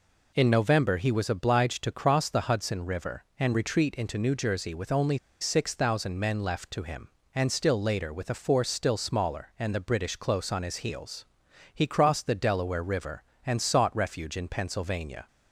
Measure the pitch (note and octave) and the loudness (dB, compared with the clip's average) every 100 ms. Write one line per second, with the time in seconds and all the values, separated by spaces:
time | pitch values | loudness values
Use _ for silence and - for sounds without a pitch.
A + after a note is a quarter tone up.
0 | _ _ _ - B2+ A2+ A2 D3+ A#2 F2+ | _ _ _ 2 6 6 6 4 4 2
1 | B2 A2 G#2 F#2 A#2+ A#2+ B2 - - - | 2 0 0 0 4 4 2 -2 -6 0
2 | C#3 D3 - A2+ - A2+ - F#2+ F2 F2 | 2 2 2 -2 0 0 0 -6 -4 -4
3 | - - _ _ C3 A2+ - - D3 - | -4 -10 _ _ 0 2 2 2 2 0
4 | A2 G#2+ A#2 C#3 A#2+ F#2+ - E2 F#2 C3+ | -4 0 0 0 0 -2 -4 -8 -2 0
5 | C#3+ C#3 _ _ - D#3+ - - B2 A2 | 2 0 _ _ 0 0 0 -2 0 0
6 | G2+ F#2 G#2+ G#2+ G2 E2+ - - D#2+ C#2 | -2 -2 0 0 -2 -4 -6 -8 -8 -10
7 | - _ _ C3 C3 - E3 A2+ G#2+ G#2 | -12 _ _ -2 0 2 2 2 2 0
8 | D#2+ D#2 - - - C3 B2 - C#3 A2 | -2 -6 -6 -6 2 2 2 0 0 0
9 | - A2 F2+ D2 - _ A2 G2+ F#2 A2+ | -2 0 0 -4 -14 _ -2 -2 -2 -2
10 | F2+ - - G2 - F#2+ F2 - - D#2 | -2 -4 -2 -2 0 -4 -4 -6 -6 -8
11 | - - - _ _ - - - D3+ - | -12 -16 -18 _ _ -20 -20 -2 0 4
12 | D3+ D3 - G#2+ A2+ F#2+ F2+ F2 F2 F#2+ | 4 4 -2 0 2 2 0 -2 -2 -2
13 | D2 C#2+ _ _ - A#2+ - C#3+ A2 A2 | -4 -12 _ _ -4 -2 2 4 4 2
14 | F#2+ - D#2 F#2+ F2 - F#2 - F2 F2+ | -2 -4 -8 -6 -6 -4 -4 -4 -4 -4
15 | D2+ A#1+ - _ _ | -6 -12 -16 _ _